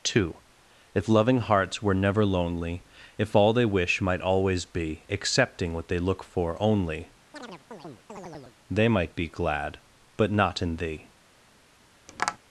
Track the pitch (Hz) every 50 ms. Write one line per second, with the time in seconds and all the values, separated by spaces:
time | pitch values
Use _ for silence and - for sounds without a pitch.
0 | _ - - 123 92 80 - - _ _ _ _ _ _ _ _ _ _ _ 104
1 | 98 110 110 107 110 123 131 123 104 107 107 98 95 90 - - 107 101 95 95
2 | 98 98 98 110 107 101 95 90 87 85 87 85 85 85 85 90 - _ - -
3 | - - _ - 104 - - 107 101 110 113 123 120 107 98 95 87 - - -
4 | 101 92 92 85 - 92 95 95 95 98 92 90 - - - 92 82 80 78 -
5 | - - 101 98 - - - - 127 - - - 95 85 82 82 80 - 92 87
6 | 87 95 95 - - - - 92 87 82 82 - 104 107 107 101 90 82 78 78
7 | - - - _ _ _ - 294 247 220 185 - _ _ 233 175 143 - 135 196
8 | _ - 214 196 180 180 156 151 127 117 _ _ _ _ 95 98 110 117 113 95
9 | 85 78 - - 85 80 - - 87 80 73 73 73 76 76 - _ _ _ _
10 | _ _ _ - 107 104 104 104 101 87 90 - 92 87 82 80 90 80 80 78
11 | - - _ _ _ _ _ _ _ _ _ _ _ _ _ _ _ _ _ _
12 | _ - - - - - - _ _ _